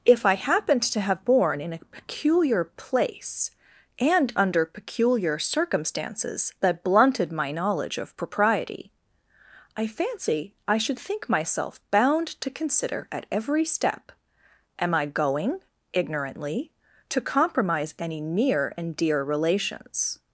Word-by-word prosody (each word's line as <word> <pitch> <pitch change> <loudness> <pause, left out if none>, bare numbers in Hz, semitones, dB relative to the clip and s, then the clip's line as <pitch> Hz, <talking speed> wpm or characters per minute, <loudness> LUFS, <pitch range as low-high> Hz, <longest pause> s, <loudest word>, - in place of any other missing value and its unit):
If 240 -2 +7
I 190 -1 +7
happened 290 - +2
to 240 -2 +2
have 190 -3 0
born 245 - +3
in 170 - -6
a 165 - -8
peculiar 300 - +1
place, 255 - -2 0.5
and 280 -1 +3
under 180 -5 +3
peculiar 210 -2 0
circumstances 325 - -1
that 175 -2 +1
blunted 205 -1 +5
my 150 -3 -2
knowledge 180 +7 -2
of - - -8
propriety, - - 0 0.9
I 220 0 -1
fancy 225 - -3
I 210 - +4
should 245 +4 -1
think 410 - -7
myself - - -1
bound 285 +11 +4
to 270 - -2
consider 310 - -1
at - - -7
every 285 +9 +1
step, 320 - -2 0.7
"Am 175 -1 0
I 155 -3 +3
going, 150 - -1 0.3
ignorantly, 155 - -3 0.4
to - - 0
compromise 190 - +1
any 165 -2 -6
near 160 - 0
and 165 -2 -7
dear 150 -4 +1
relations?" 160 +7 -1
205 Hz, 125 wpm, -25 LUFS, 165-270 Hz, 0.9 s, If